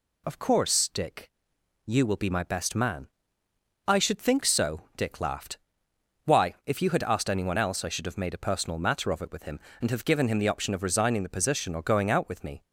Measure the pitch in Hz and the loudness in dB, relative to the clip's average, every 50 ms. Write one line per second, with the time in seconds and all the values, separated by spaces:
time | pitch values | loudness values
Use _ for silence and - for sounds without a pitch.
0 | _ _ _ _ _ 156 - _ - - 247 190 107 - - - - - _ 107 | _ _ _ _ _ -10 -10 _ 2 2 4 4 4 2 2 0 0 0 _ -4
1 | 87 - _ - - _ _ _ _ _ _ _ _ _ _ _ _ - 110 135 | -4 -4 _ -16 -20 _ _ _ _ _ _ _ _ _ _ _ _ 0 2 2
2 | 135 107 101 - 107 95 90 87 87 _ 95 90 - - - 107 120 120 87 69 | 4 2 2 0 0 0 0 -2 -2 _ -4 -4 -4 -2 -2 0 0 0 -2 -6
3 | 64 - _ _ _ _ _ _ _ _ _ _ _ _ _ _ _ - 196 202 | -12 -16 _ _ _ _ _ _ _ _ _ _ _ _ _ _ _ 2 2 2
4 | - - 208 - - 247 254 277 - - - - 90 76 78 78 - _ _ - | 4 0 -2 0 2 2 2 2 2 2 2 2 2 0 -2 -8 -12 _ _ -4
5 | 101 82 - - 87 73 67 71 - - - _ _ _ _ _ _ _ _ _ | -4 -4 -4 -4 -4 -4 -4 -6 -10 -14 -16 _ _ _ _ _ _ _ _ _
6 | _ _ _ _ _ - 151 117 92 87 - _ _ - 135 - 185 185 180 - | _ _ _ _ _ 4 6 6 6 4 -2 _ _ -6 -2 0 0 0 0 0
7 | - - 113 101 - - 98 95 90 92 87 107 110 92 95 - - 85 - - | 2 0 0 0 0 -2 -2 0 0 0 0 0 0 0 -2 -4 -6 -6 -6 -4
8 | - 87 82 101 95 87 82 - - 107 98 - - - 82 82 85 107 139 - | -6 -6 -4 -4 -4 -4 -6 -4 -2 -2 -2 -2 -2 -6 -4 0 0 0 0 0
9 | - 107 92 - 87 - - - - 80 76 - - - - - 123 120 127 113 | 0 -2 -2 -2 -4 -10 -10 -12 -10 -10 -10 -10 -12 -20 -8 -4 -2 -2 -2 0
10 | - - 156 147 135 113 113 107 104 104 - - - - 101 87 98 92 85 107 | 2 2 2 4 4 2 2 2 2 2 0 0 -2 -4 -2 -2 -2 0 2 2
11 | 107 120 120 107 92 90 - 95 - 131 147 - - 95 82 82 82 - 113 104 | 2 2 0 0 -2 -4 -4 -2 -2 0 -2 -2 -4 -4 -6 -4 0 2 2 2
12 | 98 101 120 175 - - - - - 78 71 - _ _ | 4 2 2 0 0 -4 -10 -10 -8 -12 -12 -12 _ _